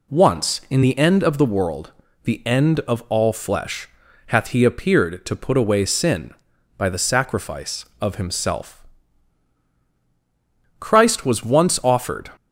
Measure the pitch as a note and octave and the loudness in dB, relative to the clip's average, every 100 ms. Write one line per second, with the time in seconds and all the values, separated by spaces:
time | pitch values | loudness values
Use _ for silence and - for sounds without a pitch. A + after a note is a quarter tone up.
0 | _ C#3 F#3 E2 - - - C3 C3 C3 | _ 4 4 2 -6 -6 -2 2 2 4
1 | D#3+ G3 E3+ C#3+ C3 G2 F2 D2 E2 _ | 2 4 2 2 2 2 -2 -4 -12 _
2 | _ _ - A2+ A2+ B2+ D3+ D3+ - A#2 | _ _ -6 -4 -2 2 2 0 -2 -4
3 | - A2 A2+ A2 - G2 - - - _ | -2 0 0 0 -4 -4 -4 -12 -14 _
4 | _ _ - A#2 - B2 A#2+ A#2 - F3+ | _ _ -2 -2 0 2 2 2 0 2
5 | E2+ F2 - - - C3 G#2 G#2 G2 - | 2 -6 -8 -8 -2 0 2 0 0 0
6 | E3+ G2 A#1+ - _ _ _ - F#2+ F2+ | 0 -2 -6 -20 _ _ _ -4 -4 -2
7 | - B2+ C3+ G2+ - D2 C#2+ - - _ | -2 -2 -2 -6 -6 -12 -10 -12 -14 _
8 | G#2+ F#2+ F2+ - - A#1+ - - - _ | -6 -4 -6 -4 -4 -6 -10 -20 -20 _
9 | _ _ _ _ _ _ _ _ _ _ | _ _ _ _ _ _ _ _ _ _
10 | _ _ _ _ _ _ _ _ - A3 | _ _ _ _ _ _ _ _ 2 4
11 | A#3 - C3+ A2 A2+ C#3+ F3+ - B2+ B2 | 4 0 -2 -2 2 2 2 0 2 0
12 | - A#1+ - - _ | -2 -10 -12 -20 _